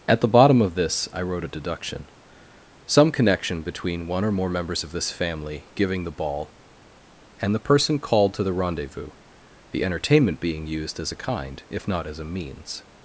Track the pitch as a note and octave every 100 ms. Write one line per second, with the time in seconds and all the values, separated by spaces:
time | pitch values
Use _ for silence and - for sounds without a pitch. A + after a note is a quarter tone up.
0 | - - A#2 A#2+ C#3+ B2+ G2 F2 D#2+ -
1 | - F2+ F2+ F2+ D#2+ D#2 D2 D#2+ - -
2 | D2 - - - - - - - - -
3 | D#3 - G#2+ F#2 - E2+ D#2+ - F2+ E2+
4 | E2+ F2+ G#2+ G2 F#2 F2+ E2 E2+ D#2 E2
5 | - - F2 D#2+ D2+ D2 - - G2 F#2+
6 | E2+ D2+ D#2 C#2+ D#2 - - - - -
7 | - - - - G2+ A2 - C#3+ - D3
8 | - A2 G2+ - F#2+ F2+ F2+ D#2 C#2 -
9 | D2 - - - - - - - F#2+ F2
10 | - D3+ A2+ D2+ E2+ D#2 D#2 D#2 D#2 -
11 | D#2+ D#2+ - A2 C2+ C#2 - G2 - F#2
12 | D#2 D#2 D#2 F#2 D2 C#2 - - - -